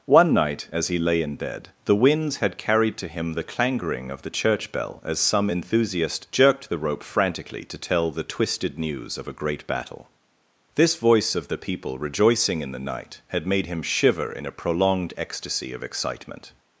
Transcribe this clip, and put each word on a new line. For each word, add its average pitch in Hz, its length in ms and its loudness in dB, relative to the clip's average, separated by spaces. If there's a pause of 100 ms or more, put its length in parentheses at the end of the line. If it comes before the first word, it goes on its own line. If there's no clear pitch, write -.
One 156 260 8
night, 76 380 2
as 82 160 -2
he 90 100 0
lay 85 240 4
in 73 140 -4
bed, 64 340 -8 (160)
the 104 100 6
winds 147 420 4
had 101 200 -2
carried 113 400 2
to 90 100 -8
him 82 260 -4
the 82 100 -2
clangoring 87 640 -4
of 67 140 -8
the 82 80 -6
church - 400 0
bell 50 340 -6
as 80 140 -2
some 101 300 2
enthusiast 90 800 -2
jerked 135 380 4
the 85 100 -2
rope 76 240 -2
frantically - 640 -2
to - 120 -12
tell 85 320 0
the 76 140 -4
twisted 82 560 -4
news 69 380 -6
of 69 100 -10
a 69 60 -8
great 76 340 -6
battle. - 420 -8 (680)
This 160 200 4
voice 117 400 4
of 85 140 -4
the 80 80 -2
people 69 420 -6
rejoicing 95 600 2
in 67 100 -6
the 65 80 -8
night 65 480 -8
had 85 180 -4
made 95 220 0
him 82 160 -6
shiver 82 480 2
in 71 160 -8
a 67 100 -10
prolonged 90 600 2
ecstasy - 540 -6
of 62 120 -8
excitement. - 720 -8 (260)